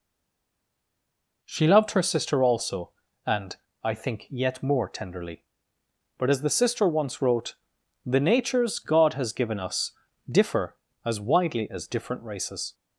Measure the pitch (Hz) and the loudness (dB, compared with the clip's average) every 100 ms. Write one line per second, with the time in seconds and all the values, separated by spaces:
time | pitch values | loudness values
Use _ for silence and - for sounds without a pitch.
0 | _ _ _ _ _ _ _ _ _ _ | _ _ _ _ _ _ _ _ _ _
1 | _ _ _ _ - - 156 202 214 196 | _ _ _ _ -16 0 6 6 4 -2
2 | - - - 139 127 117 - 95 87 _ | 0 -2 0 2 2 2 -2 -8 -10 _
3 | _ _ - 107 95 - _ _ 113 110 | _ _ -4 -4 -4 -16 _ _ -4 -2
4 | - 110 - 127 131 - 135 139 98 - | -4 -6 -8 -2 -2 -2 0 0 -2 -6
5 | 98 87 85 82 _ _ _ _ _ _ | -8 -8 -8 -10 _ _ _ _ _ _
6 | _ _ 127 139 143 - 240 - 190 156 | _ _ 0 0 0 2 0 2 2 2
7 | 143 - 131 120 - - _ _ _ _ | -2 0 2 2 -2 -16 _ _ _ _
8 | 127 127 147 254 240 254 233 - - 160 | 0 2 4 2 2 0 0 -4 0 4
9 | 156 135 117 - 113 104 92 - - _ | 4 2 -6 -2 -2 -2 -4 -6 -8 _
10 | _ _ - 135 214 107 90 _ _ _ | _ _ 0 2 2 0 -2 _ _ _
11 | 117 107 104 170 175 117 104 95 - 117 | -4 -4 2 2 2 -2 -4 -8 -6 -6
12 | - 127 113 101 - 95 - _ _ | -4 -8 -6 -8 -8 -8 -10 _ _